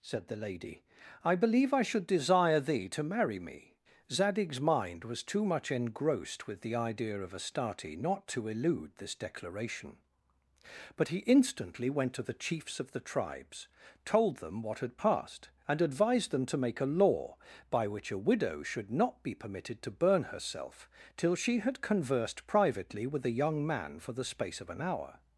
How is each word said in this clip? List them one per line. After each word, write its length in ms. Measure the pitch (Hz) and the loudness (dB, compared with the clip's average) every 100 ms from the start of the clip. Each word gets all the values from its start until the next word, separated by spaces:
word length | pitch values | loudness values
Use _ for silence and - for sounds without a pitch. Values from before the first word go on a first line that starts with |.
said 260 | - 113 95 | -6 -8 -6
the 80 | |
lady, 480 | 107 107 90 - - _ - - - | -8 -6 -8 -10 -14 _ -20 -20 -4
"I 120 | 165 | 0
believe 380 | 180 226 240 262 | 2 4 4 4
I 100 | 269 | 2
should 240 | 208 226 175 | 2 -2 2
desire 520 | 185 135 185 170 156 | 0 6 6 6 4
thee 300 | 139 135 92 | 2 -2 -2
to 140 | - | -4
marry 360 | 151 214 170 98 | -2 0 0 -2
me." 380 | 80 65 - _ _ _ _ | -8 -12 -18 _ _ _ _
Zadig's 480 | 160 202 202 180 127 | 0 2 2 -2 2
mind 460 | 147 147 92 85 | 4 4 2 -6
was 180 | 113 117 | -8 -8
too 220 | - 202 | -2 0
much 260 | 208 160 - | 2 0 0
engrossed 760 | 127 120 110 147 120 73 - - | 0 -2 0 0 0 -4 -10 -10
with 140 | 104 | -8
the 140 | 117 | -4
idea 460 | 117 113 110 110 101 | -2 -2 -2 -4 -4
of 120 | 92 | -6
Astarte 640 | 92 - - 117 95 78 80 | -8 -6 -4 -4 -6 -10 -4
not 300 | 147 196 - | -2 -2 -4
to 180 | 131 110 | -6 -4
elude 480 | 110 156 123 78 | 0 0 0 -4
this 180 | - 98 | -12 -12
declaration; 840 | - - - 87 98 113 - 69 - _ _ _ _ _ _ - - - | -8 -8 -8 -10 -6 -6 -8 -10 -18 _ _ _ _ _ _ -20 -18 -18
but 140 | - 160 | -2 0
he 100 | 175 | 0
instantly 720 | - 269 254 - 90 - 123 | 6 8 8 0 -10 -2 0
went 240 | 143 131 | 0 -2
to 80 | 131 | -2
the 100 | 120 | -6
chiefs 460 | 113 - 165 - - | -6 -4 -4 -6 -8
of 120 | 127 | -6
the 80 | - | -8
tribes, 680 | - 135 90 67 67 - - _ - - | -4 -2 -2 -6 -12 -18 -18 _ -20 -16
told 340 | - 220 226 - | 2 4 4 0
them 260 | 82 104 | -8 -6
what 160 | 110 107 | -6 -6
had 200 | 123 - | -6 0
passed, 520 | 214 185 - - - _ - | 2 2 -2 -16 -20 _ -4
and 140 | 151 | 2
advised 500 | 170 135 214 247 - | 2 4 4 4 2
them 160 | 139 131 | 0 0
to 100 | 147 | 0
make 220 | 123 - | -2 0
a 80 | 135 | -2
law, 500 | 160 190 101 - - - - _ | 6 6 4 -2 -12 -20 -20 _
by 180 | 120 107 | 0 0
which 220 | 104 - | -4 -6
a 60 | 98 | -2
widow 440 | 120 233 113 76 | 2 2 2 -4
should 280 | 76 120 98 | -6 -6 -4
not 320 | 131 247 - | 0 0 0
be 120 | - | -8
permitted 480 | - 104 98 - - | -8 -8 -8 -8 -8
to 80 | - | -10
burn 340 | 101 175 190 | 2 4 4
herself 640 | 113 - - - 65 - - - - - | 0 -8 -8 -8 -10 -14 -20 -20 -20 -2
till 180 | 170 | 0
she 240 | 180 - 240 | 2 0 2
had 220 | 208 262 | 0 -2
conversed 680 | - 208 127 131 113 - - | 0 0 4 2 0 -6 2
privately 580 | 214 190 104 92 104 | 4 4 2 -6 -6
with 200 | 123 147 | -4 -2
a 140 | 127 117 | 0 2
young 280 | 151 151 151 | 2 2 0
man 320 | 135 76 73 | -2 -4 -10
for 140 | - | -8
the 120 | 120 | -6
space 360 | 123 - 95 - | -6 -4 -6 -4
of 100 | 90 | -10
an 100 | 87 | -6
hour. 380 | 170 131 69 - _ | -4 -4 -6 -14 _